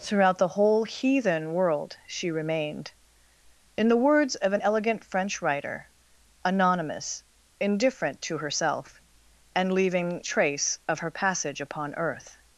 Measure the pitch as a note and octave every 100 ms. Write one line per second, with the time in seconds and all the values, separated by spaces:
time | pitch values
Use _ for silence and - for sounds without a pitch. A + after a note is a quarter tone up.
0 | - G3+ F#3+ F#3 F3+ G3 G#3 G#3+ A3 -
1 | C4 C4+ A3 D#3+ D#3 E3+ F#3 D3 D#3 -
2 | - - F3 D#3+ D#3 D#3+ D3+ D3+ D#3 _
3 | _ _ _ _ - _ _ - A3+ A#3
4 | C4+ D4+ C#4+ F#3 G3 G3+ G3+ A3 A3 A3
5 | - F#3+ G3 - E3 C#3+ - - - _
6 | _ _ _ _ F3+ F#3+ F#3 F3+ D3+ F2
7 | - - _ _ _ _ G3+ G3+ B3+ -
8 | D#3 A#2 - D#3 D3 - D#3+ B2+ - -
9 | _ _ _ _ _ F#3 F#3 F#3 F#3+ F3+
10 | F3 E3+ - - D#3+ C#3+ - - - D#3+
11 | E3 - G3 F3+ D3+ C3+ C#3+ D#3 D3 -
12 | E3 A#2 - - _